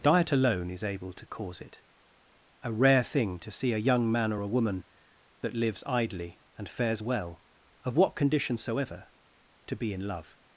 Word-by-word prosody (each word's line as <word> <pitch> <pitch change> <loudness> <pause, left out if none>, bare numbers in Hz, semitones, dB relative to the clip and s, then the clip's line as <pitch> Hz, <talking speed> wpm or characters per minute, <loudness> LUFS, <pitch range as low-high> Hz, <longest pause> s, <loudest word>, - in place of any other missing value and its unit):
Diet 165 +3 +6
alone 120 -11 +3
is 90 +2 -8
able 95 -3 -4
to - - -15
cause 90 -5 -8
it: - - -16 0.8
a 120 - -3
rare 130 +3 +7
thing 110 -9 0
to 110 - -10
see 125 +4 0
a 110 - 0
young 120 0 +3
man 115 -2 +2
or 105 - -3
a 100 - -3
woman 110 -5 0 0.6
that - - -3
lives 115 -4 -1
idly 110 -10 -2 0.2
and - - -8
fares 110 -3 -1
well, 90 -8 -3 0.4
of 125 +1 -3
what 190 +3 +5
condition 140 -5 +2
soever, 120 +4 -3 0.6
to - - -4
be 110 -3 -3
in 95 +1 -6
love. 85 -6 -8
115 Hz, 180 wpm, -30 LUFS, 95-125 Hz, 0.8 s, rare